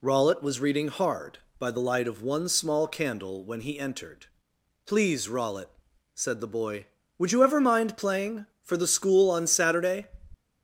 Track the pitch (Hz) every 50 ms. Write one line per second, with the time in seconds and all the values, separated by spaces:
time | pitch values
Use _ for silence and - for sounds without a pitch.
0 | - 131 135 135 139 156 170 - 143 143 131 117 139 143 139 147 151 147 - -
1 | 190 165 123 82 71 - - - _ _ _ - 127 123 113 123 123 123 123 123
2 | 120 117 107 101 110 127 143 156 175 180 - - - 160 151 151 156 151 - -
3 | 156 135 113 101 95 95 95 95 95 104 117 113 110 143 147 143 139 135 127 -
4 | - 82 73 _ - _ _ _ _ _ _ _ _ _ _ _ _ - 208 220
5 | 214 185 156 123 101 104 117 127 120 110 98 95 90 - _ _ _ _ _ _
6 | _ _ _ - - 135 120 107 117 107 101 113 113 107 104 101 98 _ _ _
7 | _ _ _ _ 175 175 214 247 262 269 302 294 269 247 233 226 226 220 220 -
8 | - 196 190 190 196 208 226 214 208 _ _ _ _ - 180 170 180 170 - -
9 | - 196 190 190 196 185 175 170 170 165 - - 170 165 165 170 170 180 185 202
10 | 208 - - - - - - _ _ _ _ _